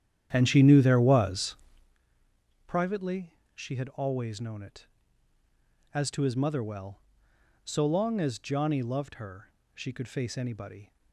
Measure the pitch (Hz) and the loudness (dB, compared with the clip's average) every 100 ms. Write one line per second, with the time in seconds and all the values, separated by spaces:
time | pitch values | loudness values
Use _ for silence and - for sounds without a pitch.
0 | _ _ _ 127 123 143 139 143 131 127 | _ _ _ 2 4 8 10 10 8 4
1 | 120 135 92 92 - - - _ _ _ | 6 4 2 -4 -8 -12 -20 _ _ _
2 | _ _ _ _ _ _ - 180 180 202 | _ _ _ _ _ _ -6 -4 -2 -4
3 | 185 190 170 _ _ - - 131 131 - | -6 -6 -10 _ _ -20 -10 -8 -8 -6
4 | 139 131 117 104 117 107 101 - _ _ | -4 -4 -6 -8 -10 -10 -16 -20 _ _
5 | _ _ _ _ _ _ _ _ _ 147 | _ _ _ _ _ _ _ _ _ -6
6 | 139 - 139 120 147 151 107 101 98 98 | -4 -2 -2 0 -2 -4 -6 -10 -12 -18
7 | _ _ _ _ _ _ - - 147 170 | _ _ _ _ _ _ -8 -2 0 0
8 | 226 220 147 113 - 139 151 143 120 131 | -2 -2 -2 -4 -6 -2 0 -2 -2 -4
9 | 143 - 104 95 - _ _ - - 123 | -6 -14 -16 -16 -20 _ _ -12 -12 -10
10 | 120 - 123 - 123 110 101 98 101 _ | -8 -6 -6 -6 -8 -8 -14 -16 -20 _
11 | _ | _